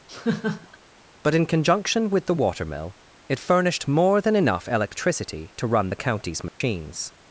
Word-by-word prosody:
But 150 +1 +3
in 165 0 +4
conjunction 185 +8 +2
with 190 -2 0
the 180 - +2
watermill, 85 - -3 0.3
it 135 -3 -1
furnished 180 -1 +2
more 180 +8 +4
than 220 +1 +2
enough 135 - +2
electricity 80 +1 -2
to 125 - -2
run 110 -5 +2
the 95 - -4
county's 105 - -3
machines. 85 - -5
140 Hz, 140 wpm, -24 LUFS, -, 0.3 s, in